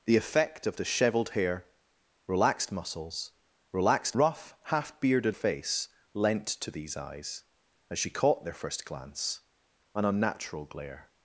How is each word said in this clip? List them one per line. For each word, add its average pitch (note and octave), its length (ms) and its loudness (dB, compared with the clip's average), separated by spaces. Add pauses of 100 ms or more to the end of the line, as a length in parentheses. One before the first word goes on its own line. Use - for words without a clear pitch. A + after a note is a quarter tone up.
The A2+ 120 8
effect - 500 0
of G2+ 80 -2
dishevelled A#2 540 2
hair, F#2 360 0 (640)
relaxed G2+ 440 2
muscles, E2+ 640 -8 (400)
relaxed G#2 440 2
rough, D#3 380 0 (100)
half - 360 -4
bearded B2 360 2
face - 580 -2 (260)
lent G#2+ 340 2
to - 220 -8
these D2+ 260 -8
eyes, C#2+ 480 -10 (460)
as F2+ 80 -4
she - 120 -2
caught - 340 4
their E2+ 100 -6
first - 300 -8
glance, - 560 -8 (540)
an G#2 100 0
unnatural G2+ 600 0
glare. C#2+ 440 -12 (140)